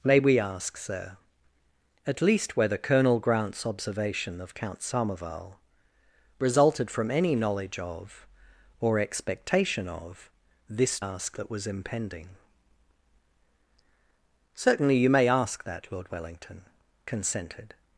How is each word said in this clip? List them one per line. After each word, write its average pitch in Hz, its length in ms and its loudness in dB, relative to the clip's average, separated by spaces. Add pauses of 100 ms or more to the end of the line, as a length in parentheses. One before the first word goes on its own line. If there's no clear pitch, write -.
"May 135 160 8
we 135 200 6
ask, 95 380 -6
sir, 92 400 -10 (880)
at 139 140 -4
least 202 360 2
whether 107 200 2
Colonel 131 420 4
Grant's 110 460 0
observation 101 760 -6
of 92 140 -16
Count 98 240 -8
Samoval 90 760 -4 (840)
resulted 135 500 4
from 113 220 -4
any 160 240 0
knowledge 101 420 -2
of, 87 480 -12 (540)
or 113 180 2
expectation 104 880 -2
of, 85 440 -14 (360)
this 120 320 -2
ask 95 380 -8
that - 180 -10
was 104 160 -6
impending?" 98 640 -8 (2250)
"Certainly 143 420 4
you 127 140 6
may 131 180 6
ask 123 360 0
that," 87 280 -10
Lord 90 180 -10
Wellington, 85 540 -12 (400)
consented. 104 680 -8 (240)